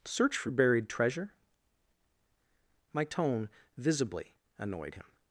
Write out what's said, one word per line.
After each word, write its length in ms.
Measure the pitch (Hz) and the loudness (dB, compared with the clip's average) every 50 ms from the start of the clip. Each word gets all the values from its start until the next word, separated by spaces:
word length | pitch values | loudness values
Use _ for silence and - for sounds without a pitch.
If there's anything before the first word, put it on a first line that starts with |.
| _ | _
"Search 320 | - - - 240 285 - | -8 0 0 2 2 2
for 140 | - - 165 | -2 -4 0
buried 380 | 135 120 131 123 120 117 110 - | 2 4 6 6 6 4 2 -2
treasure?" 440 | - - 120 120 135 165 196 208 _ _ _ _ _ _ _ _ _ _ _ _ _ _ _ _ _ _ _ _ _ _ _ _ _ _ _ _ _ _ _ _ - | -2 0 0 0 0 -2 -8 -8 _ _ _ _ _ _ _ _ _ _ _ _ _ _ _ _ _ _ _ _ _ _ _ _ _ _ _ _ _ _ _ _ -4
My 100 | 147 151 | -4 -2
tone 460 | 151 - - 170 143 123 110 110 104 - - - _ _ | -2 0 0 2 2 2 0 -2 -4 -10 -20 -20 _ _
visibly 580 | - 123 156 160 139 131 104 90 82 78 - _ _ _ _ _ | -2 0 0 2 2 0 -2 -2 -8 -8 -10 _ _ _ _ _
annoyed 380 | - 104 101 95 82 76 73 - | -8 -6 -6 -6 -6 -6 -10 -10
him. 120 | 101 - - _ _ _ _ | -12 -18 -20 _ _ _ _